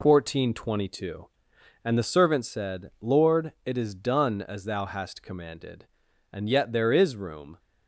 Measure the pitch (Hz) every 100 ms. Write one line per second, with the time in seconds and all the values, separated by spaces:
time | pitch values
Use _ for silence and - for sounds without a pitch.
0 | 151 147 - 139 127 113 - 104 98 -
1 | 95 80 - _ _ _ _ _ 117 117
2 | 113 180 175 147 113 117 98 92 95 _
3 | 110 175 160 160 160 _ - 123 110 92
4 | 123 135 135 101 98 104 95 104 98 101
5 | 95 - - 92 85 82 85 85 - _
6 | _ _ _ 98 104 131 117 113 113 143
7 | 190 113 92 78 71 82 _ _